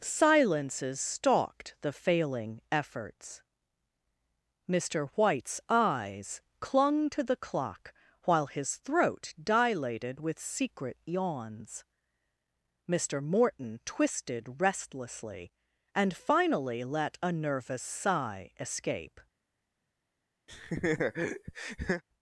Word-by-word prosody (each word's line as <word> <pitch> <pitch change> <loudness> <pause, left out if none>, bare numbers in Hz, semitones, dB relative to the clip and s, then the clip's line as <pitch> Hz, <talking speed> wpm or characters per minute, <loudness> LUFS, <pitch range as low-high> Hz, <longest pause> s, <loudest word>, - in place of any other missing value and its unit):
Silences 155 - +4
stalked - - +1
the 145 - -1
failing 130 -9 0
efforts. 150 -3 -4 1.2
Mister 170 -4 0
White's 215 -2 +2
eyes 125 - +2 0.2
clung 285 +3 +4
to 295 - -1
the 260 -2 +1
clock - - -6 0.3
while 165 -5 +4
his 140 0 -3
throat 330 +4 +1
dilated 155 - +2
with 160 0 -4
secret 150 - -4
yawns; 135 - -5 1.0
Mister 165 -5 0
Morton 145 - +2
twisted 125 - -2
restlessly 125 - -3 0.4
and 195 -2 +2
finally 160 - +2
let 150 +3 -3
a 180 +1 0
nervous 135 -7 -3
sigh - - -1
escape. - - -5
155 Hz, 80 wpm, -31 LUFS, 125-210 Hz, 1.2 s, Silences